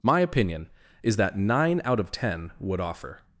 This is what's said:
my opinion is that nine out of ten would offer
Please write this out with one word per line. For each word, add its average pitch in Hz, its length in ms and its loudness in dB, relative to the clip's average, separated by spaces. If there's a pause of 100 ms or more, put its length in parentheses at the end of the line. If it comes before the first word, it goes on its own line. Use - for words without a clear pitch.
my 151 180 4
opinion 92 480 0 (340)
is 110 140 2
that 101 200 0
nine 143 460 2
out 123 160 0
of 92 120 -4
ten 82 480 -4
would 92 200 -4
offer 85 420 -8 (180)